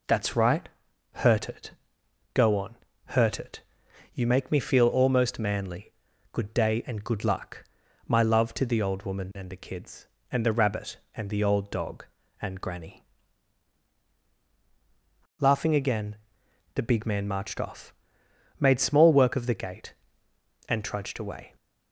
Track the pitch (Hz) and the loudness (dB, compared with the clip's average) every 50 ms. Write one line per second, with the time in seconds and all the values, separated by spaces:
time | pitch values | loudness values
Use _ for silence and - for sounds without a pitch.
0 | _ - 113 104 - - - 120 110 120 139 175 - - _ _ _ _ _ _ | _ 0 -2 -2 0 -4 0 2 2 2 2 0 -4 -12 _ _ _ _ _ _
1 | _ _ _ - - 123 113 104 - - - - - - - _ _ _ _ _ | _ _ _ 2 4 4 4 4 0 -8 -12 -14 -18 -20 -20 _ _ _ _ _
2 | _ _ _ _ _ _ _ - 120 110 104 101 98 101 - _ _ _ _ _ | _ _ _ _ _ _ _ 2 4 4 2 0 -4 -8 -12 _ _ _ _ _
3 | _ - - 131 117 110 - - - - - - _ _ _ _ _ _ _ - | _ -2 0 2 2 2 0 -6 -12 -14 -16 -20 _ _ _ _ _ _ _ -20
4 | - _ _ - 120 120 123 135 - - 156 143 - - - 127 120 120 107 131 | -20 _ _ -2 0 2 2 0 0 2 0 0 0 2 4 4 4 4 4 4
5 | 131 131 131 127 127 117 - - 110 104 104 101 98 92 90 92 - - _ _ | 2 4 4 2 2 0 -2 -4 -2 -2 -2 -2 -4 -6 -10 -12 -12 -18 _ _
6 | _ _ _ _ _ _ - 127 110 101 - 120 110 110 110 117 - - 113 104 | _ _ _ _ _ _ -6 -6 -6 -2 0 0 2 2 0 -2 -4 -6 -8 -8
7 | 104 - 117 104 - 107 98 - - _ - - - _ _ _ _ _ _ _ | -4 -4 -4 -2 0 -2 -2 -2 -6 _ -18 -20 -20 _ _ _ _ _ _ _
8 | _ - 117 117 113 113 110 113 117 113 - - 139 117 120 110 104 98 98 95 | _ 0 2 2 2 4 4 2 2 0 -2 -4 -2 0 0 0 0 -2 -4 -4
9 | - 101 95 98 95 92 - 98 95 92 92 - - - 117 110 110 - - - | -6 -6 -6 -4 -6 -8 -8 -12 -12 -12 -12 -14 -10 -10 -10 -10 -10 -14 -20 -20
10 | - _ _ _ _ _ - 127 110 117 107 117 110 101 101 - - - - - | -20 _ _ _ _ _ -4 0 0 0 2 2 2 2 0 -4 -10 -12 -16 -16
11 | _ _ _ - 107 98 107 104 104 101 101 101 101 104 - 92 82 - - - | _ _ _ -10 -6 -4 -2 0 2 2 2 0 0 -4 -6 -6 -6 -6 -10 -14
12 | - _ _ _ _ _ _ _ - 95 92 95 - 95 90 87 82 - - - | -18 _ _ _ _ _ _ _ -8 -8 -6 -6 -6 -6 -8 -8 -12 -14 -18 -20
13 | _ _ _ _ _ _ _ _ _ _ _ _ _ _ _ _ _ _ _ _ | _ _ _ _ _ _ _ _ _ _ _ _ _ _ _ _ _ _ _ _
14 | _ _ _ _ _ _ _ _ _ _ _ _ _ _ _ _ _ _ _ _ | _ _ _ _ _ _ _ _ _ _ _ _ _ _ _ _ _ _ _ _
15 | _ _ _ _ _ _ _ _ 139 135 139 - - 160 156 147 131 135 117 107 | _ _ _ _ _ _ _ _ 4 4 4 4 2 2 2 2 2 2 -2 0
16 | 104 104 104 - _ _ _ _ _ _ _ _ _ _ _ - 117 - 120 110 | -2 -6 -8 -12 _ _ _ _ _ _ _ _ _ _ _ -4 0 2 0 0
17 | - 113 104 101 101 101 98 98 101 - - - 98 92 - - - - _ _ | 2 -2 -2 -2 -2 -2 -2 -4 -4 -6 -6 -6 -6 -8 -8 -18 -20 -20 _ _
18 | _ _ _ _ _ _ _ _ _ _ _ _ 147 135 131 127 - - 143 147 | _ _ _ _ _ _ _ _ _ _ _ _ 2 2 4 2 0 2 6 6
19 | 160 170 147 139 131 123 - 131 120 120 113 - - 92 92 - - - - _ | 8 8 8 6 4 4 2 -2 -2 -2 -4 -4 -4 -10 -10 -12 -16 -20 -20 _
20 | _ _ _ _ _ _ _ _ _ _ _ _ _ - 123 110 101 - - 104 | _ _ _ _ _ _ _ _ _ _ _ _ _ -4 -4 -4 -2 -6 -6 -6
21 | 98 - - - 107 101 - - - - _ _ _ _ _ _ _ _ | -6 -8 -8 -8 -8 -8 -8 -10 -14 -18 _ _ _ _ _ _ _ _